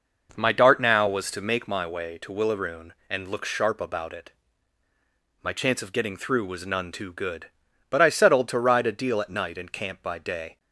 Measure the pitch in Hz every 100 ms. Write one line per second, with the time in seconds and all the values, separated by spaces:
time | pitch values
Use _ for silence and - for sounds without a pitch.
0 | _ _ _ - 113 110 127 143 120 110
1 | 104 98 - 104 101 120 - 98 85 87
2 | 85 85 - 98 110 104 90 85 82 -
3 | _ 95 92 101 - - 110 107 85 87
4 | 82 85 - _ _ _ _ _ _ _
5 | _ _ _ _ 87 - 135 127 101 120
6 | 110 95 - 127 95 90 92 95 90 -
7 | 95 87 95 82 - _ _ _ _ 135
8 | 165 - 208 135 123 123 123 120 117 104
9 | 131 107 101 98 90 87 90 - 98 90
10 | 92 85 98 87 80 _ _